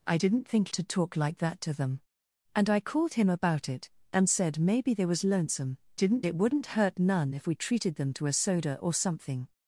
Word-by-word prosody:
I 170 - +3
didn't 235 +9 +2
think 215 -5 +1
to 180 - -1
talk 170 0 -2
like 150 +2 -1
that 165 +1 -3
to 160 - -2
them 135 -1 -3 0.5
and 210 0 +3
I 205 0 +4
called 315 - -1
him 220 -5 +4
about 170 -5 0
it 130 -1 -7 0.2
and 190 -1 +4
said 160 -6 +2
maybe 240 - +2
they 195 -3 0
was 175 0 0
lonesome 155 -9 0 0.2
didn't 205 +2 +2
it 170 -1 -1
wouldn't 245 - 0
hurt 195 -4 +2
none 180 -7 +2
if 140 +3 -10
we 165 - 0
treated 205 - -1
them 140 -3 -3
to 150 - -3
a 145 - -1
soda 160 -5 +1
or 175 -2 -2
something. 145 -7 -2
175 Hz, 215 wpm, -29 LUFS, 150-200 Hz, 0.5 s, I